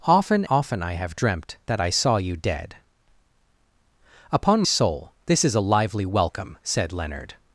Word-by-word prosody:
Often 200 Hz, +4 st, +4 dB
often 135 Hz, -9 st, 0 dB
I 85 Hz, 0 st, -5 dB
have 85 Hz, -1 st, -7 dB
dreamt 105 Hz, -10 st, -2 dB
that -, -, -2 dB
I 85 Hz, 0 st, 0 dB
saw 115 Hz, -, +4 dB
you 90 Hz, -3 st, -4 dB
dead."" 80 Hz, -, -5 dB, 1.6 s
Upon 205 Hz, +1 st, +4 dB
soul, 180 Hz, -, +1 dB
this 170 Hz, -1 st, +4 dB
is 140 Hz, -7 st, +2 dB
a 110 Hz, -, +3 dB
lively 105 Hz, 0 st, +1 dB
welcome," 95 Hz, -3 st, -2 dB
said -, -, -1 dB
Leonard. 75 Hz, -6 st, -8 dB
105 Hz, 150 wpm, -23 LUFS, 85-145 Hz, 1.6 s, Often